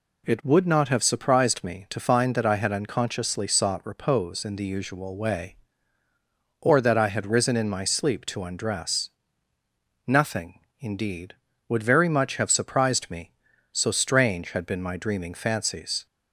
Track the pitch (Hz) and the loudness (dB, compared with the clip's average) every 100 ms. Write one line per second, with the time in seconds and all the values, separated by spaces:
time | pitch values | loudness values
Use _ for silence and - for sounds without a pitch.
0 | _ _ - 117 131 160 180 156 143 123 | _ _ -4 -2 4 4 6 2 2 2
1 | - 120 - 131 123 - 92 90 98 - | 0 -2 4 4 4 0 -6 -10 -10 -6
2 | - 123 127 120 113 104 107 101 104 - | 2 4 4 2 2 2 0 -2 -4 -2
3 | 120 - 117 - 101 - 101 90 - - | -2 -2 -4 -4 0 0 0 -2 -8 -6
4 | - 127 87 90 107 101 98 95 92 92 | 0 0 0 -8 -6 -4 -4 -4 -6 -10
5 | 95 95 110 92 90 - _ _ _ _ | -10 -4 -2 -2 -6 -16 _ _ _ _
6 | _ _ _ _ _ _ 165 143 120 110 | _ _ _ _ _ _ 4 6 6 4
7 | 107 104 98 117 120 117 107 98 95 - | 2 0 0 2 2 0 -2 -4 -2 0
8 | 160 101 - 104 90 90 110 95 78 - | -2 -2 -8 -10 -10 -6 -4 -4 -4 -6
9 | - _ _ _ _ _ _ _ _ _ | -6 _ _ _ _ _ _ _ _ _
10 | - 139 151 98 85 - _ _ 110 101 | 2 4 4 -4 -8 -18 _ _ -8 -4
11 | 107 87 90 - _ _ _ 117 107 143 | -4 -6 -12 -20 _ _ _ -2 4 4
12 | 175 147 135 - 107 - - 135 131 123 | 4 0 -2 -2 0 0 0 0 2 0
13 | - 85 85 _ _ _ _ - 117 - | -4 -12 -12 _ _ _ _ -2 -2 0
14 | - 131 123 90 85 92 85 92 90 90 | 2 4 4 0 -4 -6 -4 -6 -4 -4
15 | 110 101 85 85 113 110 - 85 - - | -4 -4 -6 -6 -4 -2 -4 -6 -8 -8
16 | - _ _ | -8 _ _